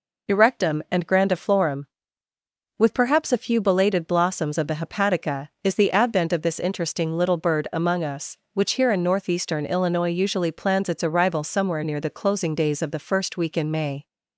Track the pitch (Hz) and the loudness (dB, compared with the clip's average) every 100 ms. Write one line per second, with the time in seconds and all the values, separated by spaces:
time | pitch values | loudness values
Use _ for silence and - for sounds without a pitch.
0 | _ _ - 202 226 - 165 151 - 185 | _ _ -2 4 4 4 -2 -2 -2 -2
1 | 165 190 196 180 - 196 165 139 143 _ | 2 2 2 0 2 2 2 -2 -10 _
2 | _ _ _ _ _ _ _ - 220 - | _ _ _ _ _ _ _ 2 2 4
3 | 247 311 - 240 - 233 196 185 196 190 | 2 2 2 -2 0 0 2 2 2 0
4 | 165 175 175 - 151 151 151 156 160 - | 0 0 0 0 -2 -2 -2 -4 -6 -2
5 | 202 175 156 139 147 _ 196 - 202 190 | 0 0 -2 -6 -8 _ -2 2 2 4
6 | 233 202 165 165 165 - 185 190 165 - | 2 0 0 0 -2 -2 -4 -4 -6 -2
7 | 160 165 180 170 170 156 147 165 170 180 | -2 0 0 0 0 0 -2 -2 0 0
8 | 151 139 - - _ - 196 - 254 190 | -4 -6 -10 -12 _ -2 -2 0 2 2
9 | 175 190 - 175 - 156 147 180 180 175 | 2 0 0 -4 -2 -4 -2 0 0 0
10 | 175 175 196 190 170 - 202 190 196 165 | 0 0 -2 0 -2 -2 0 0 0 -2
11 | 165 170 180 165 156 202 196 156 156 147 | 0 2 0 0 -2 -2 0 -2 -2 -4
12 | 151 - 202 202 165 156 151 147 147 147 | -4 -2 -2 0 -2 0 0 0 -4 -6
13 | - 190 190 - 165 170 151 156 151 139 | -2 -2 -2 -4 -2 -2 -2 -2 -4 -6
14 | - _ _ | -12 _ _